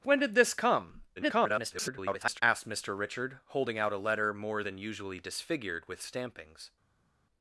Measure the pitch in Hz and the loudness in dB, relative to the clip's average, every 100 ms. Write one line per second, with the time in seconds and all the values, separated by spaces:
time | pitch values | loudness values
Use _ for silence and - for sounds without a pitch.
0 | 254 277 277 208 233 - 240 151 85 - | 4 4 6 6 4 4 4 2 0 -16
1 | - - 285 226 214 - 113 - - 131 | -16 -4 0 2 4 2 -2 -4 -4 -2
2 | 95 98 - - 117 110 117 104 - 98 | -2 0 -2 4 4 4 -2 -6 -4 -4
3 | 104 - 127 131 _ 139 123 110 107 101 | -4 -4 -6 -8 _ -2 0 0 0 0
4 | 107 107 107 104 107 107 101 95 107 104 | 0 2 0 -2 -2 -2 -4 -6 -8 -8
5 | 98 92 92 - - 160 101 82 - 90 | -8 -8 -8 -10 -6 -4 -4 -6 -8 -10
6 | - 127 123 - 78 78 - _ _ _ | -8 -8 -8 -12 -20 -18 -20 _ _ _
7 | _ _ _ _ | _ _ _ _